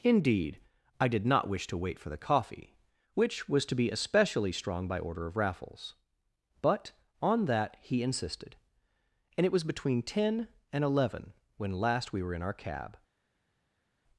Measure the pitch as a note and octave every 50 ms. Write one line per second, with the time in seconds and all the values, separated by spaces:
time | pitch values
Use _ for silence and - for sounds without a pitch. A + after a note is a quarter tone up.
0 | - A#3+ A#3+ G#3+ D#3 C3+ A2 F#2+ D#2+ D2 - - - _ _ _ _ _ _ _
1 | C3+ B2 A#2 G#2 G2 B2 C3+ B2 - G2+ G2 F2 - - G2+ E2+ F2+ F#2 D#2+ -
2 | - E2 D2 D2 - - D3 C3 A2 - - - - - _ _ _ _ _ _
3 | _ _ _ G3 A3+ A#3 - - - - C#3+ C#3+ - - C3+ B2 A#2+ G#2+ G#2+ -
4 | - - - G#3 G#3+ - - A#2+ G#2 F#2+ F2 - - G2+ F2 F2 F#2 F2+ F#2 F2
5 | D#2+ E2+ E2 E2 E2 E2 F2+ A2 G#2 F#2+ E2 - - - - - - - - _
6 | _ _ _ _ _ _ _ _ _ _ _ _ - D3+ G3 - - - _ _
7 | _ _ _ _ D3 F3+ A3 A#3 G#3 C#3+ A#2 A2 G#2+ - - _ _ - C3 B2
8 | A#2+ C3 B2+ - F#2 F2 - - - - - _ _ _ _ _ _ _ _ _
9 | _ _ _ _ _ _ _ - F3 F#3 F#3 F3+ D#3+ D#3+ D3+ - - C#3+ B2+ A#2+
10 | A#2 - - G#3+ G#3 G#3+ A3 A3+ A#3 - _ _ _ _ - C#3+ D3 C#3+ C#3 C#3+
11 | C3+ G#2+ - F2 - G2 - _ _ _ _ - G#2 G2 F#2+ F2+ G#2+ A#2 A#2 B2
12 | A#2+ - - G2 F2+ F2+ F2 E2+ F2 F#2+ G#2 - - F#2+ D2 C#2+ A#1 - - -
13 | _ _ _ _ _ _ _ _ _ _ _ _ _ _ _ _ _ _ _ _
14 | _ _ _